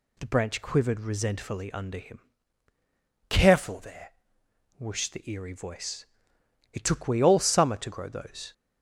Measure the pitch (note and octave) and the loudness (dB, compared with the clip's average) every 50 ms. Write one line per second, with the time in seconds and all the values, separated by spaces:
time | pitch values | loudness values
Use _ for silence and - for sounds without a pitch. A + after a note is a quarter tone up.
0 | _ _ _ _ B2+ A#2 - B2 A2 A2 - - - - - D3 A#2+ A#2+ A2+ G#2 | _ _ _ _ -8 0 0 0 0 0 -4 -8 -8 0 0 2 2 2 -2 -2
1 | A2 A2 G#2+ G2+ A2+ G#2+ G2+ G2 - - A2 F#2 F#2+ G2 - G2 G2 F#2+ F#2 F2+ | -4 -4 -4 -2 -2 -2 -2 -4 -6 -8 -8 -8 -8 -8 -8 -8 -8 -8 -10 -12
2 | - - - - _ _ _ _ _ _ _ _ _ _ _ _ _ _ _ _ | -12 -14 -20 -20 _ _ _ _ _ _ _ _ _ _ _ _ _ _ _ _
3 | _ _ _ _ _ _ - - - F#3+ F#3 - - - F#2 - - - - - | _ _ _ _ _ _ 4 6 8 8 8 6 4 -8 -10 -10 -12 -16 -16 -18
4 | - - _ _ _ _ _ _ _ _ _ _ _ _ _ _ B2 A2 G#2 - | -20 -20 _ _ _ _ _ _ _ _ _ _ _ _ _ _ -8 -6 -4 -4
5 | - - - - _ - G#2+ G2 F#2 F#2 F#2 - - F2+ E2 - - - - - | -6 -6 -8 -12 _ -8 -8 -8 -8 -10 -10 -10 -10 -10 -10 -10 -10 -10 -10 -12
6 | - _ _ _ _ _ _ _ _ _ _ _ _ _ _ - - - D#3+ - | -16 _ _ _ _ _ _ _ _ _ _ _ _ _ _ -6 -2 -2 -2 0
7 | - - A#2+ A#2 C3 E3+ G3 F#3 - - - F#3 D#3+ C3+ G#2+ G2+ - - - - | 0 -2 2 6 6 6 6 6 4 2 4 4 4 4 2 -6 -8 -12 -10 -10
8 | F#2 F#2+ - - - - - - - - - _ _ _ _ _ | -12 -10 -10 -12 -12 -12 -14 -14 -14 -16 -16 _ _ _ _ _